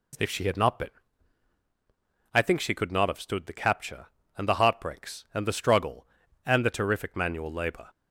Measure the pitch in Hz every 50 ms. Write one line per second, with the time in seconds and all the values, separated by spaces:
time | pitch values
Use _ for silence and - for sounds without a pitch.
0 | _ _ - - - - - - 95 98 90 95 107 117 - - - - _ _
1 | _ _ _ _ _ _ _ _ _ _ _ _ _ _ _ _ _ _ _ _
2 | _ _ _ _ _ _ - 120 110 - 180 160 - - 104 - 107 87 90 95
3 | 101 90 - - - - 110 95 78 - - - - 113 104 - - - - 65
4 | 62 _ _ _ _ _ _ - 104 98 113 - 113 113 110 - - 80 71 -
5 | - - - - - _ - 110 104 107 104 - - 123 113 101 82 73 60 60
6 | _ _ _ _ _ _ _ _ _ - 127 123 117 113 - - 107 101 107 -
7 | - - _ 92 90 85 85 80 80 78 78 82 85 82 80 - 57 - _ _
8 | _ _